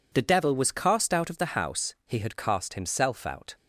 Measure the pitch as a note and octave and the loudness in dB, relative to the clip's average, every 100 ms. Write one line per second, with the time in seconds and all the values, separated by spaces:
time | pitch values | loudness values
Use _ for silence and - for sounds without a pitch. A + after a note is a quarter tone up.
0 | _ C#3+ B2 F#3 D#3+ C3 C3 - F#3 A3 | _ -2 4 4 4 2 0 2 2 2
1 | - F3 E3+ E3+ E3+ - D#2+ - - - | 2 0 0 -4 -4 -2 -2 -4 -8 -10
2 | _ A#2 G#2 - - F#2+ - - F2+ - | _ -4 -4 -4 0 0 -2 -6 -4 0
3 | C3+ A2+ - C2+ - - | 0 0 -8 -8 -14 -20